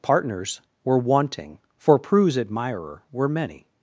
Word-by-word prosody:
Partners -, -, -1 dB, 0.2 s
were 130 Hz, 0 st, +3 dB
wanting, 130 Hz, -, 0 dB, 0.2 s
for 150 Hz, -3 st, +6 dB
Prue's 195 Hz, -8 st, +3 dB
admirer 110 Hz, -10 st, -5 dB
were 135 Hz, +3 st, -1 dB
many. 155 Hz, -2 st, -6 dB
130 Hz, 125 wpm, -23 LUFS, 115-145 Hz, 0.2 s, for